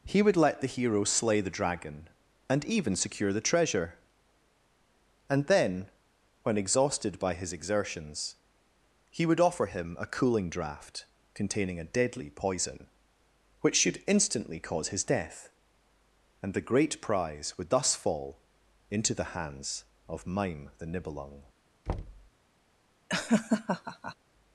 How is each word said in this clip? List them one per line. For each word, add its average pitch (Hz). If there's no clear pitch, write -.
He -
would 208
let 151
the 135
hero 117
slay 107
the 92
dragon 82
and 143
even 165
secure -
the 107
treasure; 107
and 139
then, 107
when 110
exhausted 107
by 92
his 87
exertions, 82
he 165
would 165
offer 170
him 85
a 107
cooling 113
draught 80
containing 95
a 80
deadly 123
poison, 87
which 151
should -
instantly 190
cause 82
his 98
death, -
and 101
the 90
great 147
prize 80
would 90
thus 131
fall 71
into 107
the -
hands 73
of 82
Mime 87
the 82
Nibelung. 71